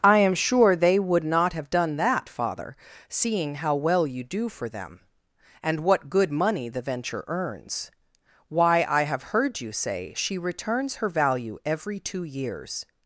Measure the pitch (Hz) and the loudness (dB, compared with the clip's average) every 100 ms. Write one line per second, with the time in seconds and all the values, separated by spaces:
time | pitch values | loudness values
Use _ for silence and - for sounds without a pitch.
0 | 202 208 196 185 - 254 220 175 175 196 | 6 6 6 2 2 6 6 6 4 4
1 | 185 170 156 165 175 165 143 175 165 147 | 2 0 2 2 2 -2 0 0 2 0
2 | 196 240 - - 117 92 - - - - | 0 0 -4 -4 -4 -4 -10 -14 -20 -20
3 | - - 233 214 147 143 156 147 156 180 | -8 -2 0 0 -2 -2 -2 0 2 2
4 | 151 127 123 196 233 - 117 104 85 87 | 0 -4 -6 -4 -4 -6 -8 -8 -12 -14
5 | _ _ _ _ _ _ 160 160 165 190 | _ _ _ _ _ _ -4 0 2 2
6 | 139 185 190 147 196 190 120 127 127 123 | 2 0 2 2 0 0 -4 -6 -4 -6
7 | 117 110 - 175 175 92 55 - - _ | -6 -8 -6 -4 -4 -8 -10 -10 -10 _
8 | _ _ _ _ _ 156 170 170 156 147 | _ _ _ _ _ 2 4 4 2 0
9 | 147 139 - 214 269 - 113 - 123 95 | 0 -4 -2 0 0 -4 -8 -4 -4 -4
10 | 92 - - 190 175 170 - 240 269 - | -6 -6 -6 -4 -4 -6 -4 -2 -2 -4
11 | 214 160 143 127 117 104 151 156 - 202 | -2 2 2 2 -4 -6 -4 -4 -4 -8
12 | - 185 165 135 127 85 65 - - _ | -8 -8 -6 -6 -6 -6 -8 -10 -12 _